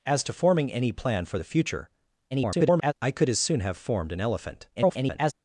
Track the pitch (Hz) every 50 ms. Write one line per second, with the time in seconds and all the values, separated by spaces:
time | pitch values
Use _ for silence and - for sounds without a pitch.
0 | _ 139 143 135 - - 113 - - 180 185 160 143 127 - 120 127 120 - -
1 | - 131 110 92 87 - - 98 - - - 160 160 - - 69 62 _ _ _
2 | _ _ _ _ _ _ 131 139 123 104 87 170 165 160 175 170 135 147 - _
3 | 113 110 - - 160 131 113 - - - 165 123 92 95 90 - - - 120 95
4 | 82 80 85 87 101 120 107 87 - 82 - - - _ _ - - 185 - 123
5 | 131 135 - - 147 151 - _